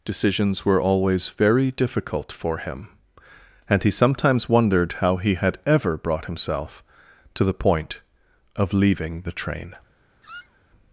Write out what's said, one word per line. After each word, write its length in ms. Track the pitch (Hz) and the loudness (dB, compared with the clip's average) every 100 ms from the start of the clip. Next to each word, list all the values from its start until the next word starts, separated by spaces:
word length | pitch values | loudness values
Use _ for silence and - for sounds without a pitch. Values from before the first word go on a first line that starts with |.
Decisions 600 | - 104 107 95 101 95 | -6 -2 0 0 -2 0
were 160 | 101 95 | 0 2
always 480 | 92 95 95 92 - | 2 2 2 0 -2
very 420 | - 104 123 135 | 0 2 4 0
difficult 600 | - 127 107 - 76 - | -2 -2 -2 -4 -8 -8
for 260 | - 82 80 | -8 -6 -4
him 300 | - 67 - _ _ - _ - - _ - | -8 -10 -14 _ _ -20 _ -20 -20 _ 0
and 140 | 101 | 2
he 80 | 107 | 2
sometimes 580 | - 123 135 143 127 - | 4 2 4 2 2 2
wondered 440 | 117 113 92 87 | 4 4 2 0
how 220 | - 92 | 0 0
he 200 | 92 101 | 0 0
had 220 | 90 95 - | 0 -2 -2
ever 300 | - 151 92 | 0 0 0
brought 300 | 78 85 80 | -4 -4 -4
himself 580 | - 85 - 73 76 - _ _ _ _ _ - | -4 -8 -4 -4 -6 -16 _ _ _ _ _ -2
to 80 | |
the 100 | 95 | -2
point 460 | - 101 82 76 - _ _ _ _ _ - | 2 0 0 -2 -14 _ _ _ _ _ -4
of 180 | 98 | -2
leaving 480 | 98 101 92 82 82 | 2 2 0 -4 -8
the 100 | 90 | -10
train. 440 | - - 80 87 - _ _ _ _ - 1077 - _ _ _ _ | -8 -8 -8 -12 -18 _ _ _ _ -20 -20 -20 _ _ _ _